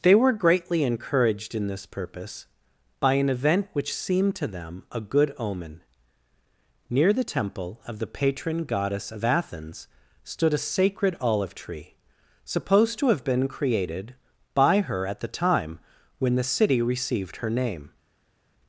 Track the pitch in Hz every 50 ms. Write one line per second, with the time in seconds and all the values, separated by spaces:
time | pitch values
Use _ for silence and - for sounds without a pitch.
0 | - 180 190 220 254 262 233 214 - 165 175 185 - - 175 165 147 123 120 113
1 | - - - 135 123 113 104 101 - - - 110 104 101 98 95 - _ - 101
2 | 92 - - 90 92 - - - - _ _ _ _ _ _ _ _ _ _ _
3 | - 131 135 139 139 139 127 123 127 147 165 196 190 - _ 147 135 - - -
4 | - - 180 185 196 202 190 - 156 113 95 87 82 82 85 92 - _ - 117
5 | 107 98 - 143 151 147 - - 117 104 98 90 85 78 78 78 _ _ _ _
6 | _ _ _ _ _ _ _ _ _ _ _ _ _ _ _ _ _ _ 120 131
7 | 156 190 214 262 233 - - 143 107 98 - 101 90 87 110 - _ - 110 107
8 | 113 107 - - 139 139 139 - - 165 160 165 160 - 120 98 101 101 98 101
9 | - - 113 107 104 117 135 165 170 - - 80 78 80 92 - - _ _ _
10 | _ _ _ _ _ - - - 160 160 147 139 - - - - 185 196 202 -
11 | - 190 175 - 131 117 110 104 98 90 - - - - 85 78 78 - _ _
12 | _ _ _ _ _ _ _ _ _ - - 165 - - 196 202 226 226 - -
13 | 294 262 196 135 - 131 127 127 131 135 - - 147 131 117 101 92 80 80 92
14 | 101 120 127 _ _ _ _ _ _ _ _ 139 135 151 185 208 185 131 110 92
15 | 95 95 104 - - 110 - - 170 185 170 117 80 78 80 - _ _ _ _
16 | _ _ _ _ 131 123 123 127 123 123 - - 220 175 135 120 117 120 127 127
17 | - - 131 101 95 90 - - - 110 113 127 127 117 95 78 73 71 _ _
18 | _ _ _ _ _ _ _ _ _ _ _ _ _